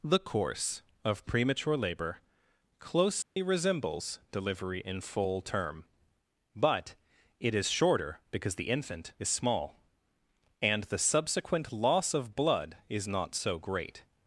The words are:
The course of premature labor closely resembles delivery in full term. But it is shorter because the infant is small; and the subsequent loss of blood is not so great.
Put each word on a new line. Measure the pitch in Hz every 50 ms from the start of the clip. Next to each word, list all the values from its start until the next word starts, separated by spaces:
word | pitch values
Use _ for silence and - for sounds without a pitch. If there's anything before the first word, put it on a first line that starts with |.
| -
The | 147 170 -
course | - - - 110 92 65 - - - - - - _ _ _ _ _
of | 110 104 - _
premature | - - 117 120 131 135 - - 156 151
labor | 139 110 90 85 - 82 82 90 - _ _ _ _ _ _ _ _ _ _ _ _
closely | - - - 165 180 202 190 - - _ _ 190 185
resembles | 185 190 175 160 190 185 156 110 82 76 80 - - - - - _
delivery | - 101 95 98 95 - 95 92 92 92 -
in | 95 95 95
full | - - - 107 98 95 95 95
term. | - - - 101 90 82 80 80 - _ _ _ _ _ _ _ _ _ _ _ _ _ _
But | 104 123 156 131 92 82 - - _ _ _ _ _ _ _ _ _
it | - 120 107
is | 104 95 -
shorter | - - 156 180 156 101 78 73 - - _ _
because | - 92 - 104 92
the | - 69 -
infant | 120 147 139 - 90 82 80 - - _
is | -
small; | - - - - 123 117 90 73 73 - _ _ _ _ _ _ _ _ _ _ _ _ _ _ _ _ _
and | - 107 107 107 101
the | - 101
subsequent | 95 - - - 151 156 - - 185 - - 185 165 151 - 120
loss | 107 110 127 160 185 180 - -
of | 147 127 110 104
blood | - 143 160 131 87 76 80 - - _
is | _ 107 104 95 98
not | 98 95 87 - -
so | - - 110 90 80
great. | - 95 95 90 80 - _ - - _ _ _ _